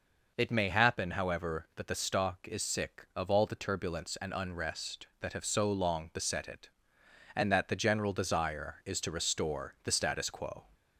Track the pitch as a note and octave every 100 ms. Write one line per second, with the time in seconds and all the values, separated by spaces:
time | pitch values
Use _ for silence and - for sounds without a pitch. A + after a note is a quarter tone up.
0 | _ _ _ - A#2+ A#2 G2 F#2+ A#2+ -
1 | F2+ E2+ F#2 E2+ E2+ D#2+ - - - F#2
2 | - G2 F#2 F2 - G#2 - - D2+ -
3 | - - F#2 G2+ G#2+ - - F#2+ F2+ E2
4 | E2 - F#2+ F#2 F#2 E2+ D#2+ - - -
5 | - _ F2+ - - - G#2 G2+ F2 E2
6 | E2+ - - D2+ - - - _ _ _
7 | - - - G#2 G#2 F#2+ - F#2 A2 G#2+
8 | G#2 F#2+ F#2 F2 D#2+ D2+ C#2+ - - -
9 | - E2 - - D#2+ C#2+ C2+ - - -
10 | E2 D2 - - - - - _ _